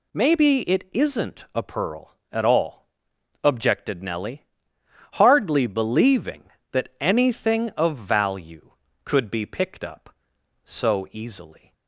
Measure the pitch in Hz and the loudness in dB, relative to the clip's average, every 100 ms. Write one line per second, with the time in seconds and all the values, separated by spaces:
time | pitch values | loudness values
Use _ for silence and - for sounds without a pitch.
0 | _ 147 262 233 302 262 - 185 - - | _ 0 0 4 2 2 0 -2 -2 -2
1 | 294 240 110 - - 117 - - 87 78 | -2 -2 -6 -8 -8 -6 -6 -6 -6 -6
2 | 78 _ _ 110 110 123 80 - _ _ | -14 _ _ 0 2 2 0 -10 _ _
3 | _ _ _ _ 147 123 120 104 - 90 | _ _ _ _ 0 2 0 0 -4 -6
4 | 92 87 101 139 _ _ _ _ _ _ | -6 -6 -6 -10 _ _ _ _ _ _
5 | - - 220 277 190 147 120 98 113 127 | -20 4 6 6 2 0 0 0 0 4
6 | 262 269 95 76 - _ _ 131 - _ | 4 2 -4 -12 -20 _ _ -4 -4 _
7 | 151 220 254 - 220 226 233 - 165 139 | 0 2 0 0 -2 -2 -4 -2 -2 -2
8 | 95 107 101 95 80 78 _ _ _ _ | 0 0 0 -4 -10 -18 _ _ _ _
9 | - 139 113 113 104 - 185 - 85 76 | -2 -2 -2 -6 -6 -6 -6 -6 -12 -12
10 | - _ _ _ _ _ - - 117 101 | -20 _ _ _ _ _ -14 -2 0 -2
11 | 95 107 113 98 80 78 _ _ | -4 -10 -12 -12 -18 -20 _ _